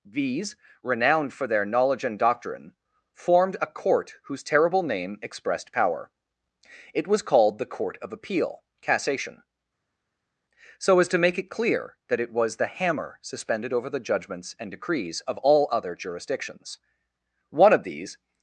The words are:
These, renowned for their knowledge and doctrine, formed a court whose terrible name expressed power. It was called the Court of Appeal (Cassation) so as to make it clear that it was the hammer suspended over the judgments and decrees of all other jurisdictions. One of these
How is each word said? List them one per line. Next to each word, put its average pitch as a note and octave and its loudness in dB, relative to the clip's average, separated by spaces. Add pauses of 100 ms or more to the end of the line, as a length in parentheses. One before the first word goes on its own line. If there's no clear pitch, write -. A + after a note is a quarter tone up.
These, C3+ -4 (280)
renowned B2+ 2
for C3+ -4
their G#2 2
knowledge B2 2
and A2+ -4
doctrine, F#2+ 0 (380)
formed F3+ 2
a D3+ -2
court - -2
whose C#3 -12
terrible E3 2
name G#2 -4
expressed - -6
power. F2 -2 (840)
It D#3 -2
was G#3 0
called G#2+ 4
the B2 -4
Court - -8
of G#2 -12
Appeal C#3+ -4 (160)
(Cassation) - -4 (1300)
so F#3 4
as F3 6
to F3 0
make F3 2
it F#3 -10
clear - -2 (120)
that A#2 0
it A#2 -4
was A2+ 0
the A#2 0
hammer C3 -4
suspended A#2 -6
over B2 -2
the C#3+ -4
judgments F#2+ -4
and G#2 -10
decrees G#2 -6
of - -6
all C#3+ 4
other F#2+ -2
jurisdictions. - -10 (680)
One F#3 6
of D#3 2
these E2+ -10 (240)